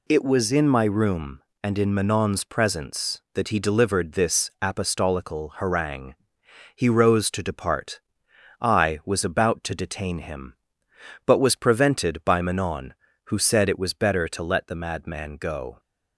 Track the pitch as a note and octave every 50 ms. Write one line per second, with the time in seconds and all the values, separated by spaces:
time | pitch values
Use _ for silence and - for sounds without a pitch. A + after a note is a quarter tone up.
0 | _ _ D3+ C#3+ A#2+ C3+ C3 C3 A2+ G#2 C3 D3 D3+ D3 C3 A#2 A2 G#2 G2 G#2+
1 | A2 G#2 F#2 E2 D2+ C#2+ C2 C2 _ _ _ _ - G2+ G2+ G2+ G2+ G2+ G2 G2+
2 | G2 G2+ A2 A2 A2 G#2 G2 F#2+ - _ - - A2+ G#2 F2+ E2 C#2+ B1 - -
3 | - - - - _ _ _ F#2+ F#2 - G#2+ G#2 G2 G#2 G#2 A2+ A#2+ G2+ G2+ F2+
4 | E2+ D#2 - G2 F2+ D#2+ - - - - _ _ G2 F#2+ F#2+ - F#2+ - - -
5 | G2+ F#2 F#2 F2+ - - E2+ D#2 D#2 D2+ - - G2 F#2+ F2+ E2+ D#2+ D2+ C#2 C2+
6 | C2 C2 C#2 _ _ _ _ _ _ _ - - - - _ _ C3 B2 A2+ A2+
7 | A#2 A2+ A2+ A2 G2+ - - - F2+ F#2 - - - F2 D#2 C2+ - - - -
8 | _ _ _ _ _ _ _ - - - - _ - A#2 G#2+ F#2 E2 D#2+ D#2 D2+
9 | _ G2 G2+ F#2 - F#2 D#2 - A2 A2+ G#2+ - - - G#2 - F#2 F2 - -
10 | G2+ F2+ F2 E2 D#2 - D2+ C#2 C2+ B1+ - _ _ _ _ _ _ _ _ _
11 | - - - - _ - B2 F#2 C3+ B2 - _ - B2+ A2+ A2 C#3 C#3+ C3+ -
12 | - E2+ D#2 D#2+ _ G2 F2+ F2 F2 F2+ F2+ F#2+ F#2+ F2 D#2 C2+ C2 B1+ - _
13 | _ _ _ _ _ - - G2+ - - - A2 G2+ F#2+ F2 - F#2 F2 - _
14 | A2+ G#2 F#2+ F#2 E2 D#2+ - - F2 E2+ F#2 F#2 _ _ F2+ E2+ E2+ E2+ E2 D#2+
15 | - E2+ E2 D2+ D2+ D2+ D2+ D2+ - E2+ D#2 D2 C2 B1 A#1+ _ _ _ _ _
16 | _ _ _